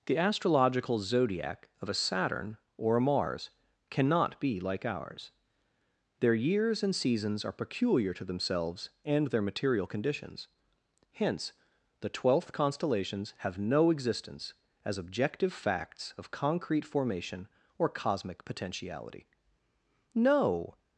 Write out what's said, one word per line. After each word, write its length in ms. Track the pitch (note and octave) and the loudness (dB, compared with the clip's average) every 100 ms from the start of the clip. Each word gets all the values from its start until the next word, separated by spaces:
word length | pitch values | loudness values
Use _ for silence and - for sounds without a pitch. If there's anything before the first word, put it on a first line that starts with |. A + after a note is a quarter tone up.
| - | 0
The 100 | C#3+ | 2
astrological 800 | F#3+ G#3+ F#3 D3 B2+ B2+ - A#2 | 2 2 4 6 6 4 0 -2
Zodiac 720 | F#2+ B2 B2 F2+ C#2+ - - _ | 2 2 2 0 -4 -8 -14 _
of 80 | G2+ | -6
a 60 | |
Saturn 640 | F#2+ - F#3 E3 A#2+ G2+ A2 _ | -2 -2 0 -2 -2 -6 -12 _
or 220 | - A2 A#2 | -4 2 4
a 40 | |
Mars 500 | C3 C#3 D#2+ B1+ - _ _ _ _ | 4 2 0 -4 -10 _ _ _ _
cannot 480 | - C3+ E3+ C#3+ - | 2 4 4 2 0
be 200 | C#3 F#2+ | -2 -2
like 240 | F#2+ F#2+ | -2 -4
ours. 460 | B2 F2+ - - - _ _ _ _ _ _ _ _ _ | -4 -6 -8 -14 -18 _ _ _ _ _ _ _ _ _
Their 120 | A#2+ | 4
years 480 | A2+ C3 G#3 A3+ G#3+ | 4 2 2 2 0
and 140 | G3 | 0
seasons 500 | F3+ C3 A2+ G#2 G#2 | 0 2 2 0 -4
are 60 | G#2 | -6
peculiar 640 | - A#2 - B3 D#3+ F#2+ | -6 -8 0 2 4 2
to 100 | F2 | -2
themselves 640 | F#2 F2+ - F2+ E2+ F2+ - _ | -6 -4 -2 0 -2 -6 -14 _
and 220 | D3 D3 C#3+ | 0 2 2
their 160 | A2+ | 2
material 420 | G2+ - C#3 A2+ | 0 0 0 0
conditions; 640 | F#2 G#2 B2 D3 - - - _ _ _ _ _ _ | 0 -2 -4 -4 -10 -14 -16 _ _ _ _ _ _
hence 420 | - G3+ F2+ - _ _ _ _ _ | -2 -2 -2 -8 _ _ _ _ _
the 100 | G#2 | -8
twelfth 420 | - B2+ C#3+ - | 0 2 2 0
constellations 840 | - C#3+ C#3 D#3+ G#2+ F#2 G2+ G#2 - | -2 -2 0 -2 0 -2 -6 -8 -6
have 140 | G2 F#2 | -6 -2
no 320 | G#2 C#3+ E3 | 2 4 4
existence 640 | D#3 B2 G#2 - C#2+ - - _ _ | 4 0 -2 -6 -14 -16 -18 _ _
as 140 | G#2 G2 | -6 -6
objective 560 | F2 F#2 C#3 - F#3 | -6 -2 -2 0 -2
facts 600 | - G#2+ F2+ D#2+ - - - | 0 -2 -2 -4 -12 -14 -14
of 140 | - | -12
concrete 520 | - C#3+ F3 - D#3 | -2 0 0 0 -2
formation 640 | - C#3+ B2+ F2+ - F#2 F#2 _ _ _ | 0 -2 0 -2 -6 -10 -12 _ _ _
or 100 | D#3+ | -2
cosmic 560 | - A2+ G2 F#2 F2 | 0 -2 -2 -4 -12
potentiality. 840 | - - F#2 - F2+ D2+ A1+ - _ _ _ _ _ _ _ _ _ | -12 -8 -6 -6 -8 -10 -12 -16 _ _ _ _ _ _ _ _ _
No! 600 | A#3 B3 C#4+ D#3+ F2 F2+ - _ | 2 4 4 4 0 -4 -12 _